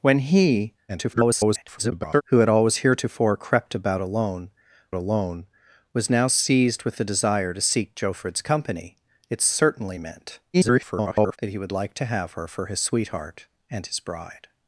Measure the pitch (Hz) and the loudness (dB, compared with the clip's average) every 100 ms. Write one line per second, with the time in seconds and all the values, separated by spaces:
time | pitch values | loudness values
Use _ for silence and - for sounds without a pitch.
0 | 139 139 135 190 185 110 107 _ - 92 | 4 2 4 4 6 4 0 _ -12 -6
1 | 120 - 117 117 107 104 - - 110 85 | -2 4 4 4 2 2 -6 -6 -6 -4
2 | - 147 - 123 110 110 110 - 131 123 | 0 0 4 4 6 4 2 2 2 2
3 | 120 - 113 101 - 120 _ 95 98 95 | -2 0 0 0 0 0 _ -6 -2 -2
4 | 92 107 107 92 92 _ _ _ _ 92 | -2 -2 -2 -6 -12 _ _ _ _ -6
5 | 92 107 92 87 92 _ _ _ _ 120 | -2 -2 -2 -8 -14 _ _ _ _ -6
6 | 107 120 127 - - 131 123 - 120 - | 0 2 2 0 2 4 4 0 -8 -4
7 | 104 98 107 104 92 90 - 120 101 - | -4 0 0 0 -2 -4 -2 -2 -4 -4
8 | 101 92 95 - - 151 143 87 87 _ | -4 -4 -8 -8 -2 -2 -2 -10 -12 _
9 | _ _ _ 117 - - 156 - 101 90 | _ _ _ -2 -2 2 2 2 -10 -8
10 | 80 - - - _ 180 185 123 - - | -12 -14 -18 -20 _ 2 4 2 2 -4
11 | 101 98 104 - 104 101 95 98 98 - | -2 2 0 0 -8 -6 -6 -4 -4 -4
12 | 123 113 85 - 82 - 92 95 - 120 | -4 -2 -4 -8 -10 -8 -6 -4 -2 -2
13 | 107 87 76 - - _ _ 117 - - | -2 -8 -10 -16 -20 _ _ -10 -8 -10
14 | - 85 85 - - _ | -8 -10 -12 -18 -20 _